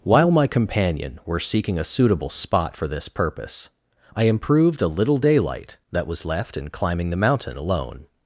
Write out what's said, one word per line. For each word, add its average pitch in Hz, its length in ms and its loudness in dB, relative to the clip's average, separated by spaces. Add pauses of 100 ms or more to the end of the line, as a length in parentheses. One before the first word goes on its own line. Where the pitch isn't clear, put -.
While 143 280 6
my 151 160 4
companion 95 800 -2
were 85 120 -2
seeking 107 380 -2
a 78 60 -2
suitable 87 480 2
spot - 440 -2
for 80 120 -6
this 73 200 -8
purpose, - 640 -6 (460)
I 113 80 0
improved 143 580 2
a 92 60 2
little 110 320 2
daylight 117 580 0 (140)
that 85 160 -2
was 82 180 -8
left 82 320 -4
in 71 120 -8
climbing 87 420 -2
the 85 40 -2
mountain 107 400 0
alone. 69 500 -4 (200)